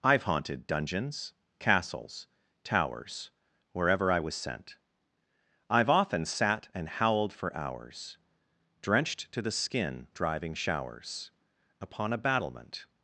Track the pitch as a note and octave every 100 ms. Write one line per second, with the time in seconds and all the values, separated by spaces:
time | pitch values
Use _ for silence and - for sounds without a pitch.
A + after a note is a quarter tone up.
0 | C3 C#3 - D#2 - C2+ - D#2 D2+ F#2
1 | C3+ D3 - _ _ _ A#2 F#2+ - -
2 | A1+ - - _ _ _ - G#2 D2 A#1
3 | - - - _ _ _ _ F2 F2 F#2+
4 | F#2+ F2 D#2+ - - A#1 - - _ _
5 | _ _ _ _ _ _ _ A#2 A2+ E3+
6 | G3+ F2 D#2+ - G#2+ G#2+ - F#2+ D#2 -
7 | A2+ G#2+ G#2 - F2+ - C#2+ B1 A#1 -
8 | - - _ _ _ _ _ _ - A2
9 | D3+ - - - A2 - - C3 E2 B1+
10 | B1+ - E2+ D#2 E2 D#2 - D#2 B1+ A#1
11 | - - - _ _ _ _ _ G2 -
12 | G#2+ A#2 C3 C3 D#2+ A#1+ A#1 - - _